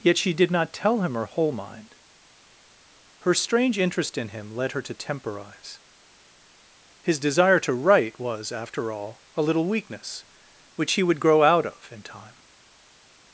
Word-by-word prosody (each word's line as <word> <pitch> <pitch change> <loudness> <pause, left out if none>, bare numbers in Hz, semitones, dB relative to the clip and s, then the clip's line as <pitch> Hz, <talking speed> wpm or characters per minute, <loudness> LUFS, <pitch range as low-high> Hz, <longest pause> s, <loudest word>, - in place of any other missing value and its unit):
Yet 175 0 +4
she 175 +1 +1
did 175 +1 +3
not 165 -2 0
tell 210 +3 0
him 175 -8 -2
her 115 -1 -4
whole 155 +9 -1
mind. 110 -1 -13 1.2
Her 180 -1 +2
strange 240 +2 +2
interest 180 -3 -1
in 115 - -5
him 110 0 -13
led 130 +2 -3
her 140 - -5
to 130 - -10
temporize. 105 -8 -10 1.2
His 170 -4 0
desire 175 +6 +5
to - - -2
write 130 - +3
was, 110 -3 -6
after 115 0 -6
all, 105 +1 -11
a 155 - 0
little 160 +2 +1
weakness 215 +1 -6 0.5
which - - 0
he 195 - +2
would 170 -4 +1
grow 155 -1 +6
out 160 +2 +6
of - - -11
in 115 -3 -17
time. - - -18
155 Hz, 160 wpm, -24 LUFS, 115-175 Hz, 1.2 s, grow